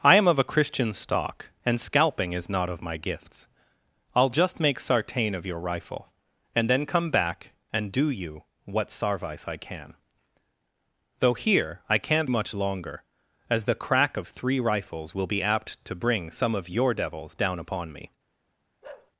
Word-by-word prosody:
I - - +11
am 200 -2 +7
of 165 -5 +6
a - - +7
Christian 130 -5 +1
stock, - - -3
and 120 -1 +2
scalping 140 - +3
is 90 -1 -5
not 90 -2 0
of 85 - -8
my 85 -2 -5
gifts. 80 - -8 0.7
I'll 130 +1 +6
just 180 +8 +2
make 145 -5 +3
sartain 115 -3 +1
of 95 - -7
your 90 -3 -5
rifle, 90 0 -6 0.5
and 115 -1 +3
then 130 +4 +3
come 170 -2 +1
back 85 -9 0 0.2
and 105 -2 -2
do 140 +8 +2
you 85 - -6 0.2
what - - -2
sarvice - - -3
I - - -5
can. - - -12 1.3
Though 125 -1 +4
here 90 - +2
I 110 0 +5
can't 155 0 +2
much 115 -3 0
longer, 100 -3 -4 0.5
as 115 -2 +2
the - - +2
crack - - +2
of - - -5
three 130 +1 -1
rifles 100 -8 -2
will 95 -1 -1
be 100 -2 0
apt 105 +2 -1
to - - -6
bring 100 -4 0
some 115 +8 0
of 95 -4 -4
your 120 +5 +2
devils 80 -5 -5
down 95 -4 0
upon 85 -1 -6
me." 70 - -15
110 Hz, 170 wpm, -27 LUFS, 90-130 Hz, 1.3 s, I